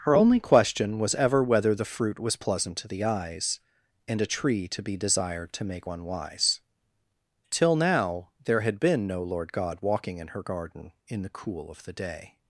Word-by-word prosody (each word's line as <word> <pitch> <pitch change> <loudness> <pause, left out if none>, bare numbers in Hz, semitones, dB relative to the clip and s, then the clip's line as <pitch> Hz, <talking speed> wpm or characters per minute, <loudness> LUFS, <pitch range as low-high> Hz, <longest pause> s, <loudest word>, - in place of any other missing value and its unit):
Her 150 -1 +5
only 235 +4 +8
question 110 - +5
was 105 -1 +2
ever 135 0 +4
whether 110 -3 +4
the - - -3
fruit 110 -3 -3
was 115 -1 0
pleasant - - -2
to - - -10
the 95 +2 -6
eyes 95 -7 -2 0.5
and 110 -1 -2
a 105 - +2
tree 105 -7 -1
to 105 - -5
be 100 -1 -6
desired 90 -3 0
to - - -6
make 90 -2 -8
one 85 -1 -8
wise. 90 +1 +1 0.9
Till 165 -1 +4
now 95 - +1
there 115 -1 +3
had 110 -2 -1
been 160 - +2
no 90 -1 -4
Lord 85 -2 -6
God 90 -4 -3
walking 100 -3 -2
in 85 -1 -11
her 100 - -9
garden 85 -3 -9 0.2
in 105 -4 -6
the 95 - -9
cool - - -9
of - - -17
the - - -13
day. - - -9
105 Hz, 195 wpm, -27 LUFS, 90-115 Hz, 0.9 s, only